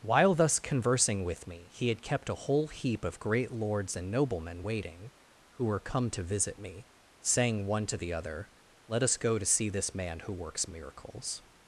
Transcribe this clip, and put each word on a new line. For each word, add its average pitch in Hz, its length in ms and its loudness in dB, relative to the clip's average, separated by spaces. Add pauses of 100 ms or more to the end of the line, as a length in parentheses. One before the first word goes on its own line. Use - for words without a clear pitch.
While 139 300 6
thus 160 240 6
conversing 120 640 2
with 87 220 -4
me, 87 260 -14
he 123 180 -2
had 113 120 -2
kept - 260 -2
a 107 80 -2
whole 151 340 0
heap - 360 -2
of - 140 -4
great 113 320 0
lords 107 440 -2
and 90 140 -6
noblemen 90 560 -2
waiting, 98 480 -6 (400)
who - 140 -4
were 107 160 2
come 123 300 0
to 98 120 -4
visit 98 340 -2
me, 95 300 -12 (340)
saying 113 460 2
one 107 200 2
to - 100 -4
the 85 160 -4
other: 80 380 -6 (360)
"Let 113 160 2
us 127 140 4
go 113 240 0
to 98 40 -4
see 107 240 2
this 98 260 -2
man 85 260 -6
who 104 120 -8
works 85 360 -6
miracles." - 760 -10 (240)